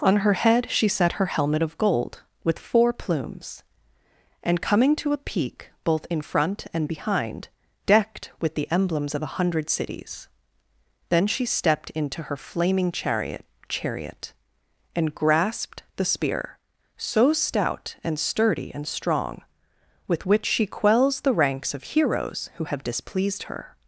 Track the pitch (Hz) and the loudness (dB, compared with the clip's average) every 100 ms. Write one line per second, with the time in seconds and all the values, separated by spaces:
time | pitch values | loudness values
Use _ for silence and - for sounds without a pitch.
0 | 208 202 202 190 226 233 240 - 208 - | 4 4 2 4 4 4 2 0 0 2
1 | 175 - 185 - 147 151 156 - 208 127 | 0 2 -2 0 0 2 0 0 2 2
2 | - - _ _ 160 165 - 233 240 240 | -2 -10 _ _ -2 -2 2 4 4 0
3 | - 156 - - - - _ _ _ _ | -2 -2 -2 -10 -14 -16 _ _ _ _
4 | _ _ _ _ - 175 - 214 269 302 | _ _ _ _ -2 -2 2 4 4 2
5 | 285 285 - 190 127 - - _ - 160 | 0 -2 -2 -2 -2 -6 -20 _ -2 -2
6 | - 160 - 160 160 208 - 165 151 160 | -2 -4 -2 0 0 -4 -6 -4 -2 -4
7 | - 180 113 78 - _ _ _ - 214 | -2 -2 -2 -8 -14 _ _ _ 4 4
8 | 196 - - _ 160 - 143 180 190 156 | 4 -10 -18 _ -4 -4 -2 0 2 0
9 | 147 143 147 - 180 165 151 - - - | -2 -4 -4 -2 0 0 -2 -4 -4 -6
10 | - - - _ _ _ _ _ _ _ | -10 -16 -18 _ _ _ _ _ _ _
11 | _ 170 208 - 247 - 165 151 - 160 | _ 2 2 0 -2 0 2 0 -2 -4
12 | 147 - 156 139 - 165 175 190 180 - | -4 -4 -6 -8 -6 -2 0 2 0 -2
13 | 147 113 73 - - _ _ - 139 110 | -2 -2 -2 -8 -12 _ _ -4 -4 -4
14 | 73 - - _ _ _ _ _ _ - | -8 -10 -16 _ _ _ _ _ _ -2
15 | 160 - 156 156 196 - - - _ - | -2 0 2 4 0 -4 -12 -14 _ -4
16 | 190 - 123 82 - - _ _ _ - | -4 -2 -2 -2 -6 -14 _ _ _ -14
17 | - 214 269 311 - 214 156 - - - | -2 4 4 4 -2 0 0 -4 -10 -8
18 | 170 151 - - 226 175 90 143 139 - | -4 -4 -4 0 2 0 -4 -8 -8 -6
19 | - 151 65 58 _ _ _ _ _ _ | -2 0 -2 -8 _ _ _ _ _ _
20 | - 170 180 208 - - 208 - 208 226 | -4 -2 2 2 2 -2 -2 2 4 4
21 | 269 269 277 190 139 139 - 135 - 302 | 4 2 0 2 2 0 -6 -8 -2 2
22 | 285 120 58 - - - 156 135 135 - | 2 0 -2 -6 -12 -6 -4 -2 -4 -6
23 | - 185 196 - - - - _ | -4 -2 -2 -4 -8 -10 -10 _